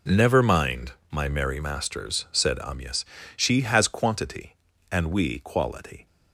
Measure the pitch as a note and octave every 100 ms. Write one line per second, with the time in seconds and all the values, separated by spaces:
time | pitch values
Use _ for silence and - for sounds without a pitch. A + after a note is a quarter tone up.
0 | - F#2+ A#2 C3 A#2+ E2+ C#2 B1 B1 -
1 | _ D2+ C#2+ C#2+ C2+ C2+ D2 C#2+ - -
2 | G#1+ - - - - B1+ - C2 C2 -
3 | - - - - - B2+ A#2 A2+ - -
4 | A#2 G#2+ - - - _ _ _ _ F2+
5 | D#2+ G2 D#2 A#1 - F2 A#1+ - - -
6 | _ _ _